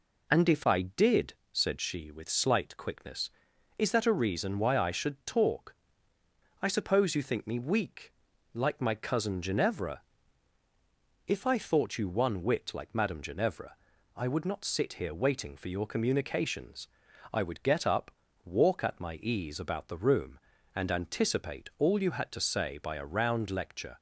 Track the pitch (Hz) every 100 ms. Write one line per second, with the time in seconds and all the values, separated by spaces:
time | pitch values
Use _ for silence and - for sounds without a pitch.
0 | _ _ _ 151 170 151 - 95 92 -
1 | 233 - 71 - _ - - 73 - 87
2 | 76 76 80 - 131 113 - - - -
3 | - - - _ _ _ _ - 214 233
4 | 233 190 113 85 98 101 113 131 87 87
5 | 147 139 - 233 185 78 - _ _ _
6 | _ _ _ _ _ _ 190 202 - 196
7 | 190 147 139 113 - 120 127 220 190 -
8 | - _ _ _ _ 117 135 - 123 107
9 | - 120 104 92 90 98 202 190 85 69
10 | _ _ _ _ _ _ _ _ _ _
11 | _ _ - 202 254 262 - 156 120 -
12 | 98 90 127 98 92 123 - - 73 110
13 | 101 80 71 78 110 - 69 - _ _
14 | _ - 127 151 175 202 - - - -
15 | 85 80 131 127 - 71 90 92 104 117
16 | 117 139 135 - 160 - 60 - - _
17 | _ - - 110 87 82 - 160 - 95
18 | - _ _ _ - 92 165 180 107 -
19 | 87 82 110 113 78 71 85 80 - 82
20 | 113 123 65 65 _ _ _ 98 95 87
21 | 85 - 113 - - 69 - _ 151 202
22 | 190 120 - 107 - 107 78 71 - 76
23 | 71 90 117 117 101 92 87 - - -